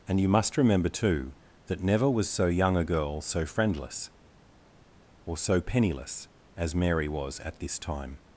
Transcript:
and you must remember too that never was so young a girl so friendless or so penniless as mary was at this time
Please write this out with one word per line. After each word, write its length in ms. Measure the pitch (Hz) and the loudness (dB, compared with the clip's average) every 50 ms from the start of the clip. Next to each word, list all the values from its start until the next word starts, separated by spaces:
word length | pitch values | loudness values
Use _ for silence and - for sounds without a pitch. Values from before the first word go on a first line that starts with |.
| _ | _
and 120 | - 98 95 | 0 0 2
you 100 | 95 95 | 4 4
must 280 | 98 110 104 - - | 4 4 2 2 2
remember 320 | - 135 117 101 92 85 87 | 4 4 6 6 4 2 0
too 440 | - - - 104 85 71 65 65 65 - - - - _ _ | -2 0 2 2 2 2 -2 -6 -12 -16 -20 -20 -20 _ _
that 140 | - 92 78 | -6 -6 -2
never 280 | 90 95 104 110 127 143 | 2 2 2 4 2 2
was 200 | 127 113 98 - | 2 0 0 -2
so 180 | - - 95 | 0 2 2
young 280 | 87 87 90 95 92 92 | 2 4 4 4 4 4
a 80 | 87 | 2
girl 380 | 82 80 87 78 76 73 73 76 | 2 2 0 0 0 -2 -4 -6
so 260 | - - - 85 80 | -8 -4 -4 -4 -4
friendless 640 | 78 - - 110 107 87 71 67 - - - - - _ _ _ - - - _ - _ - _ _ _ - - - - - - - - - - | -2 0 0 0 0 0 -4 -6 -10 -12 -12 -12 -14 _ _ _ -20 -20 -20 _ -20 _ -20 _ _ _ -20 -20 -20 -20 -20 -20 -20 -20 -16 -10
or 100 | 87 82 | -8 -8
so 240 | - - - 95 92 | -6 0 2 2 2
penniless 680 | - - - 127 113 92 73 67 62 - - - - - _ _ _ - _ | 2 0 0 2 2 2 0 -4 -8 -12 -12 -14 -14 -18 _ _ _ -20 _
as 180 | - 85 80 80 | -6 -6 -2 0
mary 340 | 87 90 87 85 80 76 76 | 0 2 2 2 0 -2 -4
was 320 | 76 76 69 67 69 - | -4 -6 -6 -8 -10 -10
at 200 | - 80 - - | -12 -12 -10 -10
this 180 | 85 78 - - | -10 -8 -8 -8
time 400 | - - 76 71 69 65 67 - _ - - | -8 -8 -8 -8 -8 -12 -14 -16 _ -20 -20